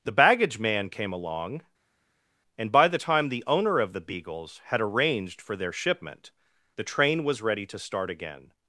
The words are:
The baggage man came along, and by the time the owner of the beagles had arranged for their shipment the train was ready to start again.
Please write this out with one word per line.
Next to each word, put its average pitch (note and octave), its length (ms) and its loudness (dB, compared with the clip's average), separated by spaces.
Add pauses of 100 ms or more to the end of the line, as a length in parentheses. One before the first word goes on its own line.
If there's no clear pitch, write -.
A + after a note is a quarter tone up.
The G#2 160 0
baggage F#3 380 6
man G#2+ 320 0
came G2 240 -4
along, F2 480 -6 (960)
and A2 120 -4
by D3 180 8
the E3+ 100 0
time D3+ 320 2
the B2 180 -4
owner F#3 320 2
of G2 160 0
the F#2 80 -6
beagles E2 640 -10
had A#2+ 160 -2
arranged G#2+ 580 0
for - 160 -8
their F2+ 180 -4
shipment - 580 -6 (440)
the - 80 -8
train D#3 400 0
was C3+ 200 -2
ready G#2 240 -2
to G2+ 120 -12
start F#2+ 300 -4
again. D#2 420 -12 (180)